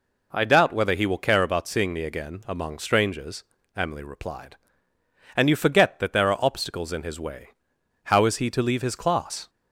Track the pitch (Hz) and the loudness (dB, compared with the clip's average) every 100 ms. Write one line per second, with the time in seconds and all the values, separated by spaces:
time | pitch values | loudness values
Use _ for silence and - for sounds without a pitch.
0 | _ _ _ 104 110 147 165 110 101 90 | _ _ _ -4 4 6 6 2 0 2
1 | 104 90 - 104 87 87 - 117 95 82 | 0 0 2 2 2 -2 -2 -2 -2 -2
2 | 80 78 73 92 107 87 80 76 - 113 | -6 -8 -10 -12 -10 -8 -8 -8 0 2
3 | 104 76 69 - _ _ _ 104 85 73 | 2 -4 -12 -14 _ _ _ -6 -6 -6
4 | 71 69 90 67 64 - _ _ _ _ | -14 -12 -10 -12 -16 -20 _ _ _ _
5 | _ _ - - 135 151 151 165 185 - | _ _ -6 0 2 4 4 4 4 2
6 | - 104 98 98 135 - - 90 82 85 | -2 2 2 4 0 0 -8 -8 -6 -6
7 | 82 78 78 65 - _ _ _ _ _ | -8 -8 -10 -10 -18 _ _ _ _ _
8 | - 104 110 - 123 127 120 127 123 - | 2 4 4 0 -4 -2 -2 -2 -4 -4
9 | 170 170 - - - _ _ | -2 -2 -4 -14 -14 _ _